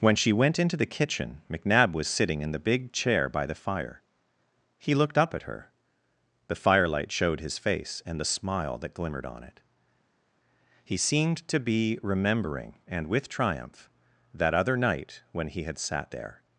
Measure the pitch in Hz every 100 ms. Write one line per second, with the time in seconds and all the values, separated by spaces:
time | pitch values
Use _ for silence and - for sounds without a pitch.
0 | 110 104 113 104 139 165 175 160 113 -
1 | 151 - 60 71 _ 82 101 113 117 80
2 | 76 - 95 78 76 76 92 127 127 -
3 | 123 101 67 76 73 78 - 95 62 62
4 | _ _ _ _ _ _ _ _ - 139
5 | 147 147 135 - - 55 - _ _ _
6 | _ _ _ _ - - 104 95 85 73
7 | - - 87 76 76 - 107 85 73 -
8 | - 80 78 - 95 95 76 60 - -
9 | 82 69 64 58 62 _ _ _ _ _
10 | _ _ _ _ _ _ _ _ - 95
11 | - 151 160 165 - 156 120 110 110 113
12 | 101 95 101 113 87 67 57 - - 90
13 | 78 120 - - 117 71 60 - - _
14 | _ _ _ - 82 82 98 127 123 73
15 | - - _ 87 78 90 80 76 - 76
16 | 73 62 53 - _